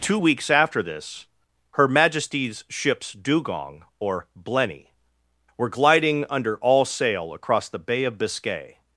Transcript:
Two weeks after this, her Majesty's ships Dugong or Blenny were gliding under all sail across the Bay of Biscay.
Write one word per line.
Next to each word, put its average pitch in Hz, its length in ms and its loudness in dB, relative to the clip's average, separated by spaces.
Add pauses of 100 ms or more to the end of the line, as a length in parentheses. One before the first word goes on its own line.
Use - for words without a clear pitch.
Two 202 160 0
weeks 160 340 0
after 147 320 4
this, 78 440 -10 (460)
her 143 140 4
Majesty's 143 840 0
ships - 420 -2
Dugong 90 720 -4 (140)
or 95 300 -4 (120)
Blenny 95 460 -2 (720)
were 120 120 -2
gliding 151 600 4
under 117 280 -2
all 131 280 4
sail 92 480 -2
across 107 340 -2
the 104 120 -10
Bay 120 240 -4
of 123 120 -4
Biscay. 92 600 -6 (200)